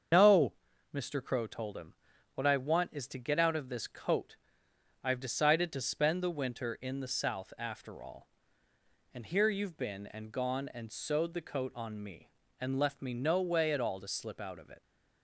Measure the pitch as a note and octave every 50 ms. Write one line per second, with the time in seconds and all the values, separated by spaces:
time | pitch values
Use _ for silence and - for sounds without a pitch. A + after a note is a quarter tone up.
0 | _ _ E3+ F3+ G3+ G#3+ G3+ F3+ C#3+ G#2+ _ _ _ _ _ _ _ _ - C#3+
1 | C3 - - C#3 - - C#3+ B2 A2+ G#2+ - - A2 G#2 G2 F#2+ E2 E2 - _
2 | _ _ _ _ _ _ _ - C3+ C#3+ C#3+ C3+ B2+ C#3+ D#3+ F3 F3 - - D3
3 | B2+ - - B2+ A#2+ - D3 D#3+ E3+ E3 D#3+ D#3 C3+ B2+ B2+ A#2 - - - -
4 | - - E3+ B2+ - - - _ _ _ _ _ _ _ _ _ _ _ _ _
5 | - C3 C3 B2 B2 A#2+ - - D3+ D3 D#3 E3 F3 E3 - C#3 A#2+ - - _
6 | D3 D3+ F3 F#3 F3+ F3+ E3+ D3 C3+ B2+ B2+ - C3+ A#2+ A2 - B2+ B2+ C3 C#3
7 | C3+ A#2+ - - - C3 A2 F#2+ F#2+ - - - A#2 A#2 A2 - - A2+ G2 C#2
8 | A#1+ C2 - - - _ _ _ _ _ _ _ _ _ _ _ _ _ _ _
9 | _ _ - B2 A2 G2+ E3 G3 G#3+ G#3+ G#3 G3 G#3 F#3 D#3+ - C3+ A2 G2 G2
10 | G2+ - - A2 A2 A2 G#2+ C3+ B2+ B2+ B2+ C3+ C#3+ C3+ - A#2+ A#2 A2 - -
11 | - - D3 D3+ E3 E3+ E3 F3 E3 - - C3+ C3 C3 - B2 A2+ A2 G#2+ G#2
12 | G#2 G2+ F2 - - _ _ _ _ _ _ _ B2+ C3 C3+ C3+ C#3+ C#3+ - _
13 | C#3 B2+ A#2+ A#2+ C3 D3+ E3+ F#3 F#3 F3 E3+ E3 D#3+ D#3 D3+ C3 B2 A2 F#2+ F#2+
14 | G2 G2 - - - A2+ G2+ - G#2 F#2+ F#2 E2 D2+ - - - _ _ _ _
15 | _ _ _ _